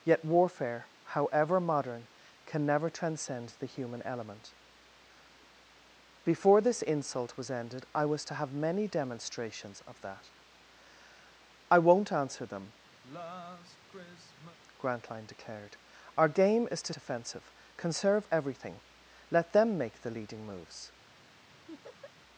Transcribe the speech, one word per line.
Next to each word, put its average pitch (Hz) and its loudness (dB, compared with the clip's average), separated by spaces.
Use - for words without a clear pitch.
Yet 160 4
warfare, 156 0
however 151 2
modern, 127 -2
can 151 -2
never 147 2
transcend 147 -6
the 135 -6
human 120 -8
element. 110 -10
Before 196 6
this 233 0
insult 135 -2
was 127 -8
ended 123 -6
I 151 0
was 147 -2
to - -8
have 139 -4
many 165 -2
demonstrations 117 -6
of - -20
that! 98 -14
"I 175 10
won't 175 8
answer 139 -2
them," 98 -10
Grantline 117 -6
declared. 104 -14
"Our 156 6
game 208 4
is 165 -4
to - -8
defensive. 123 -8
Conserve 196 2
everything. 131 -2
Let 170 2
them 214 6
make 127 -4
the 120 -6
leading 110 -10
moves." 92 -14